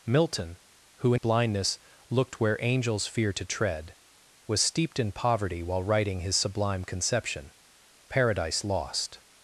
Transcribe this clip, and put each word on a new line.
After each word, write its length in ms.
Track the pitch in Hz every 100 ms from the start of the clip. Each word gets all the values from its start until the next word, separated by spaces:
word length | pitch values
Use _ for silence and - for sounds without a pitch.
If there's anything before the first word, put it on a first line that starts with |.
Milton, 520 | - 135 165 - 85 85 - - _ -
who 160 | 123
in 80 |
blindness 640 | 120 117 113 117 101 92 - - - -
"looked 300 | 120 131 -
where 180 | 110 107
angels 460 | 120 131 117 104 -
fear 260 | - 107
to 120 | -
tread," 520 | 92 - 107 78 82 - - - _ _ -
was 140 | 107
steeped 400 | - - 165 -
in 120 | 107
poverty 500 | - 120 113 98 87
while 200 | 85 92
writing 380 | 92 107 101 92
his 160 | 92 92
sublime 480 | 107 101 101 95
conception, 680 | 92 92 - 120 - - 71 - - _ - - _
"Paradise 560 | 139 123 92 80 -
Lost." 560 | 101 95 69 - - - _ _